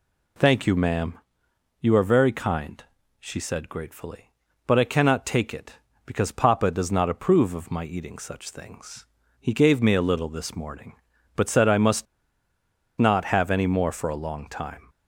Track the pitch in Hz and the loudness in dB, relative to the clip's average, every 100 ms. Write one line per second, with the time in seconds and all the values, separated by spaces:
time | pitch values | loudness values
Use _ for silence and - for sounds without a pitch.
0 | _ _ _ _ 143 127 - 90 87 82 | _ _ _ _ 2 4 2 2 2 0
1 | 82 - _ _ _ _ _ _ 113 107 | -4 -8 _ _ _ _ _ _ 2 2
2 | 95 123 131 120 107 80 71 71 - _ | 4 4 4 0 -4 -4 -6 -16 -20 _
3 | _ _ - 85 - 82 78 82 78 - | _ _ -10 -10 -6 -8 -8 -12 -12 -14
4 | 80 78 _ _ _ _ - 123 120 151 | -16 -16 _ _ _ _ 0 2 2 2
5 | 143 120 - 127 110 - - - _ _ | 2 2 0 -2 -2 -10 -16 -20 _ _
6 | - 107 101 - 123 113 98 87 87 95 | -10 -4 -4 2 2 4 0 0 -2 0
7 | 87 85 - 185 101 87 78 82 80 87 | 0 -2 2 2 2 -4 -8 -8 -8 -10
8 | 78 - - - - - - - - - | -12 -16 -14 -14 -14 -16 -18 -20 -20 -20
9 | _ _ _ _ - 113 151 139 113 98 | _ _ _ _ -6 2 4 4 4 4
10 | 90 85 80 80 - 80 76 71 - - | 2 -2 -4 -8 -10 -10 -12 -14 -18 -20
11 | _ _ _ - 101 127 110 104 107 107 | _ _ _ -4 0 2 4 4 2 0
12 | - _ _ _ _ _ _ _ _ - | -8 _ _ _ _ _ _ _ _ 0
13 | 117 101 - 101 90 95 92 92 87 - | 2 2 0 0 0 0 0 0 -2 -4
14 | 85 76 80 76 73 - 76 - _ _ | -6 -6 -8 -10 -12 -12 -12 -12 _ _